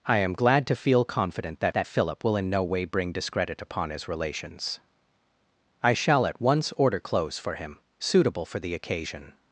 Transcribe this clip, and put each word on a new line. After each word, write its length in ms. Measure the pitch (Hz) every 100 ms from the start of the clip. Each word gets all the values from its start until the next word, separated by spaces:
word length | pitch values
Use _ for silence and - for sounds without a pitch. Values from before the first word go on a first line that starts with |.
I 120 | - 113
am 160 | 95
glad 320 | 90 120 139
to 100 | 127
feel 300 | 127 139 123
confident 540 | 123 - 92 - 85 85
that 160 | 92
that 140 | 101 92
Philip 360 | - 82 76
will 140 | 117 104
in 140 | 95
no 120 | 95
way 220 | 90 92
bring 280 | 90 98 90
discredit 500 | 85 - 101 87 80
upon 260 | - - 80
his 180 | 76 -
relations. 720 | 80 80 73 80 87 - - _ _ _ _ _ _ _ _ _ _
"I 120 | 120
shall 320 | 117 - 143 95
at 120 | -
once 320 | 120 151 -
order 280 | - 135 98
clothes 380 | - 98 78 -
for 160 | -
him, 240 | 78 78 73 _ _
suitable 460 | - 190 139 87
for 140 | 82 104
the 160 | 85
occasion. 580 | 85 - 85 80 76 71 _ _